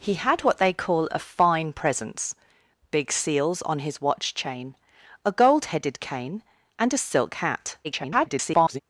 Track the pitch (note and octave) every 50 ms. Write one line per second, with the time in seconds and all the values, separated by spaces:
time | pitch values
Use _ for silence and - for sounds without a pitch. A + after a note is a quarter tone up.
0 | - G#3 G3+ D#3+ - B3 D#4+ - - C4 - - F#3+ F#3+ F3+ - - - F3 D#3+
1 | D#3+ - - - - - - - F3+ F3 E3 D#3+ D#3+ D#3 D3 - - D3+ C3 -
2 | A2 A2 - - - - - _ _ _ _ _ _ _ _ _ _ _ - D3+
3 | C#3 - - - - E3 D3+ C#3+ C#3+ E3 F3+ - - - D#3 C#3+ C#3 D#3 C#3 -
4 | C#3 C#3+ - - - - - - - C#3+ B2+ B2 B2 C3+ C3+ _ _ _ _ _
5 | - - - _ _ G3+ F#3+ - B3 C4 D4 D#4 - - - D3+ - C#3+ B2+ -
6 | - - C#3+ B2+ B2 C3 F3+ A3 _ _ _ _ _ _ _ - A3+ B3 C#4+ C4
7 | - - - C#3 A#2+ - - - F3 D#3+ A#2+ - _ - - _ _ D#3 - -
8 | C#3+ C3 F3 B3+ D#4+ - - C3 - - D#3+ E3+ E3 D#3+ - C#3 _